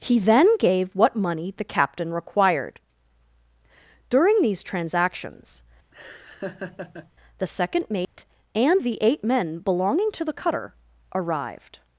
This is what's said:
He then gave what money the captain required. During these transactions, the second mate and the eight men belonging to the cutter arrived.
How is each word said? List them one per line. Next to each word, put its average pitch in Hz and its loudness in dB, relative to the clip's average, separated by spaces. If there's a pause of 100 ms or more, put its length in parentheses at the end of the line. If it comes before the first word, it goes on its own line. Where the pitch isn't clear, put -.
He 240 0
then 247 6
gave 185 2
what 208 2
money 180 -4
the - -10
captain 165 -2
required. 165 0 (1300)
During 381 4
these 214 0
transactions, - -4 (1800)
the 190 -2
second 180 -2
mate 185 -6 (300)
and 285 2
the 240 -4
eight 240 0
men 185 -2
belonging 202 0
to 339 -8
the 294 -4
cutter 117 -6 (400)
arrived. 160 -6 (180)